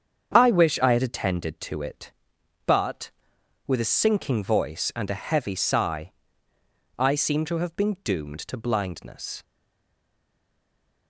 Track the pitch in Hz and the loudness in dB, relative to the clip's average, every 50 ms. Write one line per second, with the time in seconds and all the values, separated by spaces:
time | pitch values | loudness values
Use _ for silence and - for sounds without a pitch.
0 | _ _ _ _ _ _ - 226 254 247 208 170 170 156 - - 127 127 120 120 | _ _ _ _ _ _ 4 6 6 6 6 6 4 4 4 2 4 4 4 4
1 | 131 123 - - - 98 90 87 - 82 76 _ - - - 76 73 71 - _ | 2 -2 -4 -2 -2 0 0 0 -2 -4 -8 _ -8 -6 -6 -4 -4 -6 -8 _
2 | - - _ _ _ _ _ _ _ _ _ _ _ - 151 117 92 120 - _ | -20 -20 _ _ _ _ _ _ _ _ _ _ _ 2 2 2 2 -2 -6 _
3 | - - _ _ _ _ _ _ _ _ _ _ _ - 135 117 113 - - - | -14 -16 _ _ _ _ _ _ _ _ _ _ _ -2 0 0 0 0 0 2
4 | - 220 220 202 - - 127 110 98 - 110 101 76 69 80 - - - - 117 | 2 2 2 2 0 0 -2 0 2 2 2 2 2 0 -6 -6 -8 -6 -4 -4
5 | 110 - 98 - - - 160 147 - 104 95 - - - - 120 101 85 80 78 | -4 -4 -4 -6 -4 -2 -2 0 0 -2 -4 -4 -2 0 2 2 2 0 -2 -4
6 | 78 - _ _ _ _ _ _ _ _ _ _ _ _ _ _ _ _ _ - | -8 -12 _ _ _ _ _ _ _ _ _ _ _ _ _ _ _ _ _ -2
7 | 127 135 147 147 - - 143 151 160 - 175 160 175 170 _ - 202 214 202 _ | 0 0 0 0 -2 0 0 -2 -2 -2 -2 -4 -4 -4 _ -2 -2 -2 -2 _
8 | _ - 95 80 73 73 73 78 - - - 117 - 120 117 104 98 92 85 - | _ -2 -2 -2 -2 -6 -8 -10 -8 -8 -10 -6 -2 0 0 0 0 -4 -6 -10
9 | - 117 - - - - - - _ _ _ _ _ _ _ _ _ _ _ _ | -12 -16 -14 -14 -12 -12 -12 -14 _ _ _ _ _ _ _ _ _ _ _ _
10 | _ _ _ _ _ _ _ _ _ _ _ _ _ _ _ _ _ _ _ _ | _ _ _ _ _ _ _ _ _ _ _ _ _ _ _ _ _ _ _ _
11 | _ | _